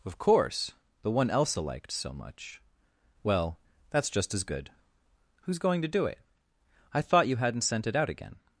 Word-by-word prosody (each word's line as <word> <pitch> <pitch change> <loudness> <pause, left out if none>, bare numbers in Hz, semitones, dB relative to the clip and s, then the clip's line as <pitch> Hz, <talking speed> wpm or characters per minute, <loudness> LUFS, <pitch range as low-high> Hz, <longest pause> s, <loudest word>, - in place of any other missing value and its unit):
"Of - - -10
course! - - +4 0.3
The 105 - 0
one 130 +1 +3
Elsa 145 +5 +2
liked 70 -5 -8
so 70 - -3
much. 70 -2 -13 0.6
Well, 85 -5 +1 0.3
that's 145 -1 +1
just 100 -7 -1
as 100 -2 0
good. 70 -6 -8 0.7
Who's 180 -1 -3
going 180 -1 +2
to 160 - -1
do 155 - +1
it? - - -5 0.7
I 145 - +2
thought 175 +2 +6
you 130 0 0
hadn't 120 0 0
sent 115 0 +1
it 115 - -2
out - - +3
again." - - -11
120 Hz, 180 wpm, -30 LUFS, 95-145 Hz, 0.7 s, thought